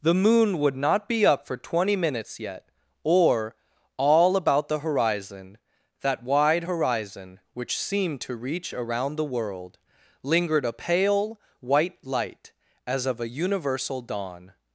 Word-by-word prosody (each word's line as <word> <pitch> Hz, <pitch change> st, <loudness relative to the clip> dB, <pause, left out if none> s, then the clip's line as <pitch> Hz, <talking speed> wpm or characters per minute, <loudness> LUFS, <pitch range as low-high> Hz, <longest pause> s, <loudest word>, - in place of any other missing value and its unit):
The 165 Hz, +2 st, +5 dB
moon 215 Hz, 0 st, +4 dB
would 145 Hz, -2 st, +1 dB
not 175 Hz, +10 st, +1 dB
be 225 Hz, -2 st, +3 dB
up -, -, +4 dB
for -, -, -6 dB
twenty 185 Hz, +4 st, 0 dB
minutes 150 Hz, -, -3 dB
yet, -, -, -10 dB, 0.3 s
or 155 Hz, -10 st, +3 dB, 0.4 s
all 160 Hz, +7 st, +5 dB
about 145 Hz, -6 st, +2 dB
the 150 Hz, 0 st, -1 dB
horizon, 105 Hz, -9 st, -3 dB, 0.4 s
that 135 Hz, -3 st, -1 dB
wide 150 Hz, +6 st, +3 dB
horizon, 110 Hz, -, -3 dB
which 125 Hz, 0 st, -4 dB
seemed 185 Hz, -9 st, -1 dB
to 125 Hz, -, -6 dB
reach 150 Hz, +9 st, -5 dB
around 125 Hz, +5 st, -3 dB
the 155 Hz, -, -1 dB
world, 105 Hz, -9 st, -6 dB, 0.4 s
lingered 155 Hz, 0 st, +2 dB
a 120 Hz, -, -1 dB
pale, 200 Hz, -, 0 dB, 0.2 s
white 145 Hz, +8 st, 0 dB
light, 130 Hz, -1 st, -5 dB, 0.3 s
as 130 Hz, +1 st, -1 dB
of 125 Hz, -2 st, -2 dB
a 115 Hz, -1 st, -4 dB
universal 135 Hz, -5 st, -2 dB
dawn. 95 Hz, -5 st, -8 dB
140 Hz, 140 wpm, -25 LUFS, 120-175 Hz, 0.4 s, The